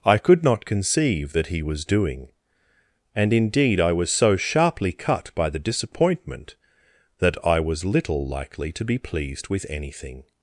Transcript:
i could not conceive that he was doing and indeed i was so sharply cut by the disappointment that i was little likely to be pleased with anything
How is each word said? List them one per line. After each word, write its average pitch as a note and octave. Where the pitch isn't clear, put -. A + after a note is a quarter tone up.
i G#2+
could F3
not B2
conceive G2+
that D#2+
he E2+
was D2+
doing D2
and G#2
indeed A2+
i E2+
was F2
so G#2+
sharply D3+
cut -
by D#2+
the D2+
disappointment A2+
that F2
i E2
was D#2+
little F2+
likely C#2
to -
be A#2
pleased D2
with G2
anything C2+